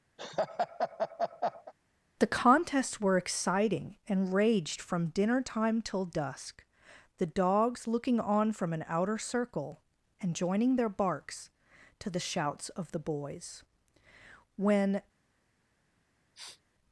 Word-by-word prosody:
The - - +6
contests 265 -2 +4
were 190 -2 +4
exciting 190 +3 0
and 190 -2 +1
raged 205 -5 +3
from 175 -2 -2
dinner 205 - +2
time 225 -2 0
till 190 -3 -3
dusk, 160 -5 -7 0.5
the 190 - 0
dogs 205 +9 +2
looking 235 +1 +1
on 215 +1 +2
from 185 -6 -3
an 160 -1 -4
outer 185 +7 0
circle 245 0 -4 0.4
and 175 -5 -2
joining 205 +10 +2
their 235 -3 +2
barks 190 -7 -3 0.5
to 215 - -7
the 180 -2 -3
shouts 145 -4 -3
of 190 -6 -9
the 175 - -4
boys. 150 +1 -8 0.9
When 200 0 +3
200 Hz, 105 wpm, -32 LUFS, 180-225 Hz, 0.9 s, The